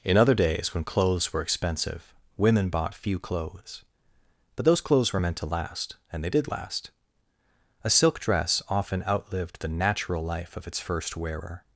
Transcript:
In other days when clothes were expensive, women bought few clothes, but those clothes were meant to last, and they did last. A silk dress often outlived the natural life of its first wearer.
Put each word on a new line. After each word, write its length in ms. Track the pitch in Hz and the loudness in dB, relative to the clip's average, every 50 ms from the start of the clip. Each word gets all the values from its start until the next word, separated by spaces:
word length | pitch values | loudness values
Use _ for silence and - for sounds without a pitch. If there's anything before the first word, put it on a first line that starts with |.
| _ | _
In 140 | 92 92 | 4 6
other 160 | 101 117 135 131 | 6 6 6 6
days 400 | 104 90 80 80 - - - - | 4 4 2 2 -2 -4 -4 -4
when 100 | 90 78 | -4 -4
clothes 480 | - - 107 92 92 92 87 - - | 0 2 2 4 4 2 0 -2 -2
were 100 | - 80 | -4 -4
expensive, 720 | 76 - - - - 87 82 - - - - - - - _ - _ _ _ | -2 -2 -4 -2 -2 -2 -2 -2 -4 -6 -6 -10 -12 -18 _ -20 _ _ _
women 340 | - 98 110 113 104 95 90 | 2 4 6 6 4 4 2
bought 260 | 85 82 80 85 - | 0 -2 -2 -4 -6
few 260 | - - 104 98 87 | -6 -4 -4 -4 -4
clothes, 640 | - - 92 85 80 80 - - - - - - _ _ _ _ _ _ _ _ _ _ _ _ _ _ _ | -4 -4 -4 -4 -4 -6 -8 -14 -16 -16 -16 -16 _ _ _ _ _ _ _ _ _ _ _ _ _ _ _
but 80 | - 120 | 2 4
those 160 | 156 170 - | 4 4 4
clothes 320 | - - 147 131 120 - | 4 4 4 4 4 2
were 80 | - | 0
meant 200 | 95 90 87 85 | 0 0 0 -2
to 100 | - - | -4 -4
last, 500 | 78 85 82 80 - - - - - - _ _ _ - | -4 -4 -4 -4 -6 -8 -10 -10 -10 -12 _ _ _ -6
and 100 | 80 78 | -4 -4
they 60 | 87 | 0
did 180 | - 151 131 | 0 0 0
last. 440 | - - - - - - - - - _ _ _ _ _ _ _ _ _ _ _ _ _ _ _ _ _ _ - | 0 -6 -8 -8 -8 -10 -10 -10 -12 _ _ _ _ _ _ _ _ _ _ _ _ _ _ _ _ _ _ -2
A 60 | 110 | 2
silk 300 | - - - 160 - - | 4 6 4 4 2 2
dress 420 | - - 101 82 - - - - - - | -2 0 0 2 2 0 -2 -4 -2 -2
often 340 | 98 101 95 - 95 92 87 | -2 -2 0 0 -4 -4 0
outlived 540 | 95 101 101 - - 101 92 90 82 - - | 0 -2 -2 -2 -4 -4 -4 -4 -6 -8 -8
the 60 | - | -6
natural 560 | 80 80 82 90 101 104 - - - 90 80 80 | -4 -2 0 0 0 0 0 -2 -2 -2 -2 -2
life 320 | 82 82 85 87 - - | -4 -4 -6 -6 -8 -12
of 120 | - - | -12 -10
its 120 | 85 - - | -8 -10 -8
first 380 | - - 87 82 - - - | -4 -4 -4 -4 -4 -6 -6
wearer. 460 | 82 82 82 78 78 78 76 85 87 _ _ _ | -4 -4 -4 -4 -6 -8 -10 -12 -14 _ _ _